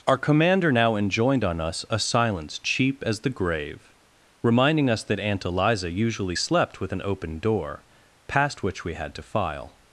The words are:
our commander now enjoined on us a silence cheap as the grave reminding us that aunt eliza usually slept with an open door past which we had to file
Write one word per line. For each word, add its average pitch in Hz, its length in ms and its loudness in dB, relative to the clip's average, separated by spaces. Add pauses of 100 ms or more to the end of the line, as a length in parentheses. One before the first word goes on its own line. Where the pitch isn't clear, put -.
our 131 100 4
commander 165 540 4
now 117 240 4
enjoined 113 480 2
on 85 180 0
us 80 280 -4
a 110 100 0
silence 104 580 0
cheap - 480 -2
as 107 140 -2
the 143 100 -2
grave 80 680 -4 (460)
reminding 131 480 4
us 110 140 0
that 104 160 -2
aunt 101 260 -2
eliza 92 460 0
usually 101 440 -2
slept - 480 -2
with 95 120 -6
an 92 100 -6
open 80 380 -6
door 90 420 -2 (460)
past 139 340 0
which - 220 -4
we 98 100 -6
had 76 220 -10
to 80 60 -14
file 78 560 -6 (140)